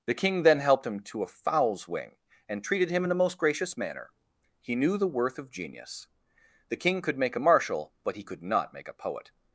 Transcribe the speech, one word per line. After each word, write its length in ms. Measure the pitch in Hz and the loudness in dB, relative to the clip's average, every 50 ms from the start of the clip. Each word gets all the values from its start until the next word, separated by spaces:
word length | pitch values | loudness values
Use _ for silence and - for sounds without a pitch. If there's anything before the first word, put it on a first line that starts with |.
| _ | _
The 80 | - - | -4 -4
king 280 | - - 190 190 180 151 | 0 0 0 0 6 6
then 160 | 160 151 143 | 6 6 6
helped 260 | 139 143 139 131 - | 6 4 4 4 4
him 160 | 120 104 101 | -6 -6 -6
to 220 | 101 - - 110 98 | -8 -8 -6 -6 -6
a 40 | |
fowl's 600 | - - - - 165 156 156 131 113 101 87 - | -6 -8 -6 -4 0 2 2 2 2 0 -4 -8
wing, 300 | 85 85 76 62 53 _ _ _ _ _ _ _ - | -6 -6 -6 -6 -10 _ _ _ _ _ _ _ -10
and 140 | 104 101 - | -8 -8 -4
treated 260 | - 196 196 180 165 | -2 0 0 0 0
him 160 | 175 180 180 | 0 -2 0
in 60 | 180 | 0
the 120 | 180 180 | 2 2
most 160 | 180 175 175 | 2 0 0
gracious 380 | - 165 151 147 - 185 175 - | 0 0 0 0 0 -4 -6 -4
manner. 360 | - 104 82 71 65 60 - _ _ _ _ _ _ _ _ _ _ | -6 -6 -6 -6 -10 -14 -16 _ _ _ _ _ _ _ _ _ _
He 140 | _ - 120 | _ -4 -2
knew 220 | 123 135 170 202 | 0 2 2 2
the 100 | 202 202 | 0 -2
worth 300 | 185 143 123 120 131 - | -2 0 -2 -2 -2 -4
of 140 | - 139 127 | -8 -16 -14
genius. 560 | - 92 87 73 64 60 60 - - - - _ _ _ _ _ _ _ _ _ _ _ _ _ | -12 -12 -12 -12 -12 -16 -16 -16 -16 -16 -16 _ _ _ _ _ _ _ _ _ _ _ _ _
The 80 | 120 | -10
king 240 | - - 180 185 190 | 0 0 0 0 0
could 160 | - 160 139 | -4 -4 -2
make 180 | 131 131 123 - | -2 -2 -2 -2
a 60 | - | 2
marshal, 540 | 135 165 165 135 - - 95 78 76 - _ _ _ | 4 6 6 6 4 0 -4 -4 -6 -8 _ _ _
but 120 | 104 95 | -6 -6
he 80 | 104 92 | -6 -12
could 200 | - 92 76 82 | -12 -14 -12 -4
not 300 | 92 110 98 80 - - | 0 0 0 0 -2 -12
make 160 | 69 69 - | -16 -16 -16
a 40 | 64 | -16
poet. 380 | - - 95 73 57 - - _ _ _ _ | -8 -8 -8 -8 -8 -12 -16 _ _ _ _